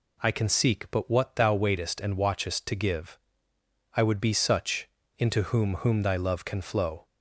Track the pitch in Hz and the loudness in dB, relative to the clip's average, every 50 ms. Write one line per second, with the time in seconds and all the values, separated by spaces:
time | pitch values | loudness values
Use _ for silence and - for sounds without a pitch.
0 | _ _ _ _ - 113 - - 110 104 - - - 135 107 - - - - 113 | _ _ _ _ -2 -2 0 0 -2 0 0 2 2 2 2 0 -6 -4 -4 -4
1 | - - 113 123 131 - _ - 117 110 107 98 104 101 98 85 85 - - - | -2 2 0 0 0 0 _ 2 4 4 4 2 2 0 0 0 -4 -6 -6 -4
2 | 101 101 98 92 98 101 95 - - 92 - - _ - 117 95 107 98 87 78 | -4 -4 0 0 0 0 0 -2 -6 -6 -6 -6 _ -4 -4 -2 0 -2 -2 -2
3 | 78 - - _ _ _ _ _ _ _ _ _ _ _ _ _ _ _ - - | -6 -12 -20 _ _ _ _ _ _ _ _ _ _ _ _ _ _ _ 0 2
4 | 113 110 110 98 117 113 104 - - - 113 87 - - - - - _ _ _ | 2 2 2 0 0 0 0 0 2 2 2 0 0 -4 -6 -6 -8 _ _ _
5 | _ _ _ - 120 113 - 110 95 - - 117 107 101 92 - - 123 113 107 | _ _ _ -2 -2 0 2 0 0 0 0 0 0 0 -2 0 0 0 2 2
6 | 101 101 95 90 90 92 92 85 - - - 95 90 - - 107 90 82 80 82 | 2 0 0 0 0 -2 -2 -2 -4 -6 -6 -6 -6 -4 -2 -2 -2 -2 -4 -10
7 | _ _ _ _ | _ _ _ _